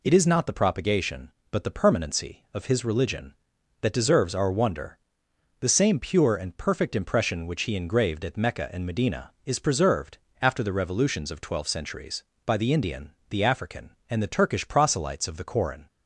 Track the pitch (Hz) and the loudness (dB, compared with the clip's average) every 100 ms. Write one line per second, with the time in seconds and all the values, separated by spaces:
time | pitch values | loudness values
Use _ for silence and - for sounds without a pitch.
0 | 139 180 170 170 - - 95 90 92 104 | 6 6 6 2 0 2 2 2 0 0
1 | - 69 65 _ _ 107 113 - 208 104 | 0 -8 -16 _ _ -4 -4 4 4 4
2 | 76 - 71 - _ 104 - 127 117 110 | 0 -4 -6 -14 _ -10 -2 0 2 0
3 | 131 69 67 _ _ _ _ _ 110 127 | 0 -2 -10 _ _ _ _ _ -2 0
4 | 113 156 87 92 95 95 117 78 - _ | 4 4 2 0 0 2 0 -2 -10 _
5 | _ _ _ _ _ _ 127 - 208 151 | _ _ _ _ _ _ 0 4 4 2
6 | - 185 143 98 92 - - 185 180 110 | 2 4 4 2 -4 -4 -2 0 0 -2
7 | 87 120 - 87 85 87 - 101 87 113 | 0 0 0 -4 -6 -4 -4 -4 0 2
8 | 101 78 - - 113 - 65 90 90 87 | 0 -2 -6 -2 -2 -2 -8 -6 -4 0
9 | 127 65 - _ - 127 156 131 185 87 | 0 -2 -12 _ -8 -2 -2 2 2 2
10 | 69 - _ _ 131 - 104 95 87 95 | -4 -18 _ _ -2 0 -2 -2 -2 0
11 | 139 92 76 78 - 85 76 82 76 - | 0 -2 -6 -10 -6 -4 -4 -6 -8 -12
12 | 73 - _ _ - 107 117 156 98 67 | -10 -12 _ _ -2 0 2 0 0 -6
13 | 73 _ _ 101 107 131 87 - - _ | -12 _ _ 0 2 0 -6 -14 -18 _
14 | _ 113 101 - 196 98 - 147 147 95 | _ -2 -2 2 2 0 0 2 2 0
15 | 73 71 - 82 92 120 82 67 71 _ | -4 -6 -8 -8 -4 -2 -2 -4 -18 _